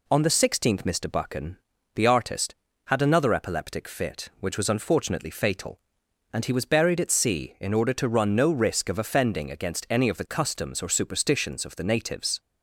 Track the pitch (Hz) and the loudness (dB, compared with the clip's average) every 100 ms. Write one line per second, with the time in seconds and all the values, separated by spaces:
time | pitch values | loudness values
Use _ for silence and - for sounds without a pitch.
0 | _ 143 156 - 254 - 131 98 95 85 | _ 2 4 4 2 2 2 2 0 -2
1 | 78 82 76 - 76 90 _ _ _ - | -4 -4 -4 -8 -8 -12 _ _ _ 0
2 | 110 123 - - - - _ _ - 135 | 4 4 0 -6 -6 -8 _ _ -2 2
3 | 143 165 135 87 - 80 - 82 - - | 6 4 4 0 0 -6 -4 -10 -10 -6
4 | 90 - - _ 98 101 104 107 - 160 | -6 -6 -14 _ -4 -2 0 -2 2 2
5 | - 90 80 - 113 92 - - _ _ | 2 -4 -4 0 0 0 -8 -14 _ _
6 | _ _ _ 113 113 123 - 156 170 170 | _ _ _ -4 -2 -2 2 2 4 0
7 | - - 127 82 64 _ 98 107 117 127 | 0 0 2 0 -4 _ 0 2 2 0
8 | 131 113 104 104 151 147 104 - - 92 | 0 2 4 4 2 4 0 0 -4 -4
9 | - 143 123 82 71 71 87 85 - 117 | 0 0 2 -2 -6 -6 -6 -6 -2 0
10 | 123 90 - - 139 - 71 64 90 - | 2 0 -4 -2 -4 -4 -6 -6 -2 -2
11 | 107 - - 147 - 67 - - 90 113 | 0 -2 0 0 -2 -6 -10 -6 -2 -2
12 | - - - - _ _ | -2 -6 -6 -6 _ _